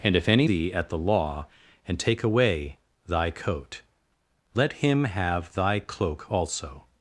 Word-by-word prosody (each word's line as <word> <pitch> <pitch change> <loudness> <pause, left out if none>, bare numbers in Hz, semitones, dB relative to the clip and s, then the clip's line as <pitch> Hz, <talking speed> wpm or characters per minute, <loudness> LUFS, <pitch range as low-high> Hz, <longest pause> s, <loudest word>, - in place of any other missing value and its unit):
And 105 -4 +4
if 85 -1 +2
any 125 +8 +7
thee 90 - +2
at 85 -1 -2
the 85 - -3
law, 80 -5 0 0.4
and - - -3
take 115 +1 +1
away 110 - +2 0.3
thy 85 -1 0
coat, - - -6 0.7
let 135 +7 +2
him 145 0 +2
have 90 -5 -2
thy 95 +2 +1
cloak 85 -6 -5
also. - - -3
95 Hz, 155 wpm, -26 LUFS, 85-115 Hz, 0.7 s, any